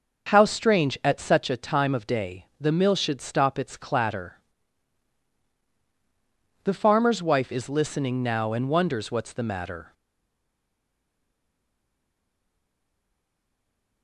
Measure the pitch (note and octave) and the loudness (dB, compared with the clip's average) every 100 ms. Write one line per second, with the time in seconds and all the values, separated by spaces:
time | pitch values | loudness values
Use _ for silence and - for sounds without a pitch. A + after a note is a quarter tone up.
0 | _ _ - G3+ G#3+ - A3+ G3+ C#3+ - | _ _ 4 4 6 2 2 4 2 0
1 | C#3+ C#3 - D#3+ - B2+ - D3 C#3 C3 | -2 -2 2 0 2 -6 -2 0 0 -2
2 | - A#2+ F#2 F#2 - _ D3 D#3+ G3 F#3+ | -2 -4 -4 -10 -20 _ -2 2 2 2
3 | - C3 - D#3 C3+ - B2+ - - C3+ | -2 -4 -4 0 2 0 -8 -12 -4 0
4 | A2 G2 F2+ - _ _ _ _ _ _ | 0 -4 -12 -18 _ _ _ _ _ _
5 | _ _ _ _ _ _ _ _ _ _ | _ _ _ _ _ _ _ _ _ _
6 | _ _ _ _ _ _ - F#3 A3 G#3+ | _ _ _ _ _ _ -4 2 4 4
7 | A#3 G3 E3+ C#3 B2+ B2+ A#2+ D3 D3 - | 4 0 2 0 0 -6 -4 -2 -2 -2
8 | C3+ B2+ B2 A2+ A2 A2+ C3 D#3+ F3+ A#2+ | -2 -2 -2 -2 -2 -2 0 0 0 -4
9 | - A#2 - - A#2 F#2 F2+ E2+ - _ | -4 -6 -6 -8 -6 -6 -8 -12 -16 _
10 | _ _ _ _ _ _ _ _ _ _ | _ _ _ _ _ _ _ _ _ _
11 | _ _ _ _ _ _ _ _ _ _ | _ _ _ _ _ _ _ _ _ _
12 | _ _ _ _ _ _ _ _ _ _ | _ _ _ _ _ _ _ _ _ _
13 | _ _ _ _ _ _ _ _ _ _ | _ _ _ _ _ _ _ _ _ _